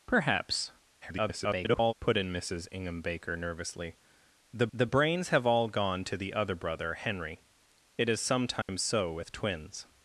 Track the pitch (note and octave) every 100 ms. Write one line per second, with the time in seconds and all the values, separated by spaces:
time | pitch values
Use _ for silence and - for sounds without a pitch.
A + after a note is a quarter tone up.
0 | - B3 C#3 F#2+ - - - - _ _
1 | - F2 G#2+ - G#2 F#2 F2+ A#2 A#2 A2+
2 | - G#2+ F#2 F2 - F2 E2+ F#2+ F2+ E2+
3 | E2+ E2+ - E2+ E2+ E2+ E2+ - E2+ -
4 | _ _ _ _ _ A2 A#2 A#2 A#2 C3
5 | D3+ F3 F3 D3+ A#2+ A#2 A2+ G#2+ G2+ F#2
6 | F#2 F#2 F#2+ G#2+ G#2 F2 F2+ D#2+ E2 E2+
7 | A#2 F#2+ D#2+ D#2 _ _ _ _ _ -
8 | A#2 A2 - B2+ B2 - - F#2+ - A2+
9 | F2+ E2 E2 - A2 E2+ - - - _